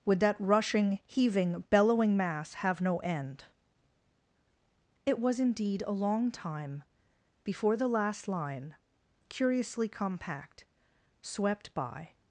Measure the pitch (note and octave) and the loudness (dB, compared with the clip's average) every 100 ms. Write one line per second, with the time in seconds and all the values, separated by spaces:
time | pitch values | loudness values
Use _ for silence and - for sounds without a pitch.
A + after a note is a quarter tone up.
0 | - F#3+ G#3 - G3 G#3 G#3+ G#3+ G3+ G3 | 2 4 4 2 2 2 4 0 2 -2
1 | _ - B3 G3 F3+ F3 - G#3 G#3+ A3+ | _ 2 2 4 0 -2 4 6 6 4
2 | A3 G3+ F3+ D3+ D#3 - F#3+ F3 F#3 F3 | 4 2 0 -4 -8 -4 -2 0 0 0
3 | F3 D#3+ C3+ C3+ - _ _ _ _ _ | -2 -4 -6 -12 -20 _ _ _ _ _
4 | _ _ _ _ _ _ _ _ _ _ | _ _ _ _ _ _ _ _ _ _
5 | - A#3 B3 B3 B3+ A3 G#3 G3 - G3 | -2 2 0 2 0 0 -2 -2 -2 -2
6 | G3+ G#3+ A#3+ - E3+ D3+ C#3+ C#3+ - _ | 0 0 -2 -4 -8 -8 -8 -10 -14 _
7 | _ _ _ _ - F#3+ G#3+ A3 B3+ A#3 | _ _ _ _ -8 -2 0 2 0 0
8 | G#3 G#3 - F#3 D3 C3+ D3 - _ _ | 0 -4 -6 -4 -4 -8 -12 -16 _ _
9 | _ _ _ - B3+ B3+ A#3 - A3 - | _ _ _ -2 0 2 -2 -4 -4 -2
10 | G3 F#3 - C#3+ - - - _ _ _ | -4 -4 -8 -10 -12 -20 -20 _ _ _
11 | _ _ - - G3+ G#3 - - B2 C#3+ | _ _ -12 -2 0 -2 -6 -6 -6 -8
12 | D#3+ _ _ | -16 _ _